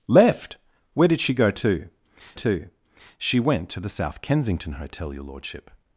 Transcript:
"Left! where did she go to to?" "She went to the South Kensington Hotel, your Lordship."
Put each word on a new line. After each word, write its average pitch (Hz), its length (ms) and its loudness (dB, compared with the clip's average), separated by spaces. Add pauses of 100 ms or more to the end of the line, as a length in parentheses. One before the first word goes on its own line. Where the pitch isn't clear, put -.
"Left! 196 500 4 (360)
where 165 140 4
did 165 140 2
she - 120 0
go 117 180 4
to 98 380 -2 (440)
to?" 95 380 -4 (480)
"She - 220 0
went 117 320 0
to - 100 -8
the 98 100 -6
South 78 320 -6
Kensington 107 520 -2
Hotel, 71 400 -10
your 69 100 -12
Lordship." 67 480 -14 (240)